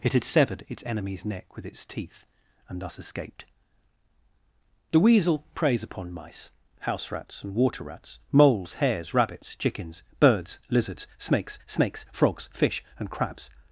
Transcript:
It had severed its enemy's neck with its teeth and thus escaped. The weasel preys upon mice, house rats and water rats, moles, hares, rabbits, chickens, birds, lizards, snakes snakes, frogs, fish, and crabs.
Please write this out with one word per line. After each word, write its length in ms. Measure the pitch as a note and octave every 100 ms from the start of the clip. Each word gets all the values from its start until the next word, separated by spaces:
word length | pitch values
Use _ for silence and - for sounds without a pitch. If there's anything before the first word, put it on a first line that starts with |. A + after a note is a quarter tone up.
It 120 | B2+
had 100 | B2+
severed 420 | - E3 C#3 F#2 -
its 160 | A2+
enemy's 400 | A#2+ A2 G2 F#2+
neck 300 | G#2 F#2+ _
with 100 | -
its 200 | F#2 -
teeth 400 | - - E2+ - _ _ _ _ _
and 140 | F2+
thus 160 | F2+ -
escaped. 480 | E2+ - D#2 - - _ _ _ _ _ _ _ _ _ _ _ _ _ _
The 80 | D#3+
weasel 460 | G#3+ A3+ E3+ D3+ _
preys 300 | - D3+ A#2+
upon 280 | - - F2
mice, 400 | F2 D#2 - - _ _ _
house 320 | - G2+ -
rats 320 | F2 - -
and 100 | G2+
water 300 | G2+ B2+ -
rats, 360 | D2 D#2+ - - _
moles, 420 | C#3 D3 G#2+ F2+
hares, 380 | - C#3 F#2+ E2
rabbits, 420 | B2 A2 G2+ -
chickens, 480 | - B2+ - E2+ D#2+ _ _
birds, 400 | C#3+ G#2 F2 - _
lizards, 380 | A#2+ G#2+ F2+ - _
snakes 420 | - A#2+ - - -
snakes, 400 | - A2 - -
frogs, 380 | - C3 - -
fish, 300 | - C#3 - _ -
and 120 | G#2
crabs. 400 | - A2+ - - - _